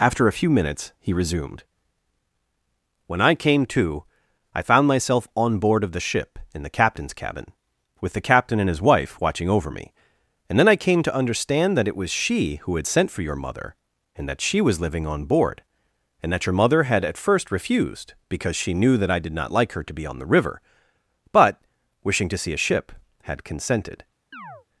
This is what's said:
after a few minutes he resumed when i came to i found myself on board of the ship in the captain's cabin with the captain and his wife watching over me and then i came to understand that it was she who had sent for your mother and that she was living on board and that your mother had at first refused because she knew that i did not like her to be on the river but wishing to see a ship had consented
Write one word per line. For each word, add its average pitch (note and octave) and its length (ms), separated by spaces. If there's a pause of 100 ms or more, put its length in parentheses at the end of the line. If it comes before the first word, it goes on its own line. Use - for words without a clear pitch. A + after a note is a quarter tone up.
after A#2+ 260
a G2+ 60
few - 160
minutes E2 500
he - 140
resumed E2+ 500 (1400)
when F2+ 140
i D3+ 140
came C#3+ 320
to D#2+ 380 (460)
i - 120
found C3+ 240
myself C3 480
on A2+ 240
board G#2+ 240
of F#2 80
the E2+ 80
ship - 400 (160)
in D2 80
the C#2+ 120
captain's A2 380
cabin - 400 (480)
with F#2+ 120
the - 140
captain B2 320
and G2 80
his E2 140
wife G2+ 400
watching E2+ 260
over F#2 220
me G1+ 240 (560)
and F2+ 80
then D#3+ 100
i G#3 200
came F3 160
to - 100
understand C#3+ 640
that G#2+ 100
it G#2 80
was F#2 140
she C#3 540
who F2+ 140
had D#2 100
sent - 260
for - 100
your D2+ 140
mother C2 400 (400)
and C#2 140
that C#2 100
she - 220
was A2 180
living D#2+ 260
on D2+ 200
board A2+ 380 (600)
and E2 80
that F2+ 140
your F#2 80
mother B2 300
had A#2 200
at E2 140
first - 340
refused G2+ 600 (160)
because F#2 260
she F2+ 240
knew B2+ 160
that G2 160
i F2+ 80
did D#2+ 140
not D#2 180
like A#2 220
her D#2+ 100
to D#2+ 100
be D#2 140
on C2 120
the C#2 140
river B2+ 280 (720)
but D3 260 (460)
wishing F#2+ 240
to F#2+ 80
see F2 160
a D2 100
ship - 300 (300)
had C#2+ 200
consented - 640 (760)